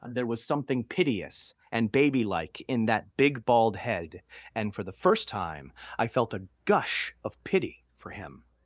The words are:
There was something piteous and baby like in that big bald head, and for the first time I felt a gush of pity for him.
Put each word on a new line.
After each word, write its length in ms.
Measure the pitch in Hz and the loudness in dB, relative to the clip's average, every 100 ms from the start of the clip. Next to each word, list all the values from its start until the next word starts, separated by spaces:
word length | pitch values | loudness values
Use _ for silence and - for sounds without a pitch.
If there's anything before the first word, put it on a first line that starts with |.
| 127 | -4
There 180 | 120 | -4
was 180 | 120 117 | -2 -2
something 400 | - 147 131 127 | 0 -2 2 -2
piteous 680 | 113 - 160 104 71 - - - _ | 0 0 2 0 -6 -12 -16 -18 _
and 200 | 113 113 | 0 2
baby 320 | 135 147 131 | 4 4 4
like 380 | 104 87 82 - - | 0 -2 -4 -10 -4
in 180 | 123 | 0
that 300 | 110 110 - - | 2 2 -2 2
big 280 | 139 131 | 2 2
bald 320 | 120 120 113 101 | 4 4 4 0
head, 440 | 123 98 85 - _ - - | -6 -6 -6 -14 _ -20 -10
and 180 | 110 104 | -6 -6
for 100 | 101 | -6
the 80 | 95 | -10
first 360 | - 185 220 - | 0 2 2 0
time 440 | 104 85 76 69 - - - | -6 -6 -8 -14 -18 -12 -4
I 100 | 113 | 0
felt 260 | - 117 | 0 0
a 140 | 98 95 _ | -4 -10 _
gush 480 | - 196 - - - - | 2 2 2 -4 -6 -8
of 180 | - _ | -10 _
pity 400 | - 190 131 - _ | -2 0 0 -10 _
for 140 | _ - | _ -14
him. 340 | 101 78 69 _ _ | -12 -14 -16 _ _